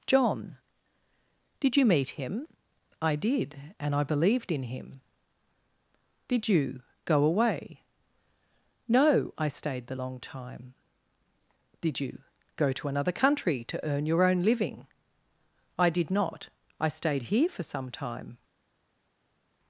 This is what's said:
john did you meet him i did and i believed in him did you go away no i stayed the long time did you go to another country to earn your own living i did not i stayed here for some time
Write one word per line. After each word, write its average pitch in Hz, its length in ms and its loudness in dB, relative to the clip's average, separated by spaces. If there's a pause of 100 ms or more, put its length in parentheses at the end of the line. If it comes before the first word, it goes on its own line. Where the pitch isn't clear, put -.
john 202 500 2 (1000)
did 262 180 2
you 277 80 6
meet 156 240 4
him 165 380 -6 (540)
i 156 140 2
did 165 420 -2 (220)
and 147 160 -2
i 147 80 0
believed 165 480 0
in 139 120 -2
him 131 380 -10 (1300)
did 247 200 0
you 139 340 2 (240)
go 147 180 4
away 170 580 0 (1040)
no 247 500 4
i 156 100 0
stayed 131 400 -4
the 135 80 -6
long 131 260 -6
time 127 560 -12 (1040)
did 151 200 -2
you 131 180 -6 (380)
go 135 160 4
to - 160 -4
another 143 240 0
country 180 520 2
to - 200 -6
earn 147 200 0
your 165 200 4
own 185 180 4
living 220 440 0 (920)
i 175 120 6
did 160 180 0
not 190 400 -2 (320)
i 156 80 2
stayed 143 340 0
here 233 260 0
for - 140 -8
some 131 280 -6
time 120 480 -8 (1300)